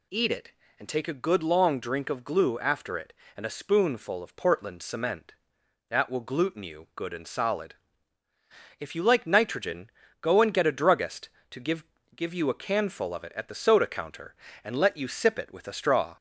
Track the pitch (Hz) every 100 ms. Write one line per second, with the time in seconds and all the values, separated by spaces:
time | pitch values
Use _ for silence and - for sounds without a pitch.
0 | _ 208 240 101 - _ _ _ 104 151
1 | 151 139 156 175 160 175 180 135 117 135
2 | 139 131 123 170 156 117 131 147 - 87
3 | 78 _ - - 101 - - 208 180 117
4 | - 90 87 - 180 - 101 87 - 117
5 | 120 85 - _ _ _ _ _ _ 117
6 | 135 127 113 139 190 107 90 76 78 -
7 | 92 85 82 - 117 92 80 - _ _
8 | _ _ _ _ _ - - _ - 165
9 | 196 247 160 196 226 117 92 85 95 _
10 | _ _ 160 190 226 180 160 135 165 165
11 | 87 - - _ _ 131 123 160 _ _
12 | _ - 165 175 147 123 - 202 208 -
13 | 90 85 87 - - - - 220 110 -
14 | 82 - 78 _ - - 110 123 196 156
15 | 131 - 226 - 82 92 - - - 123
16 | 82 82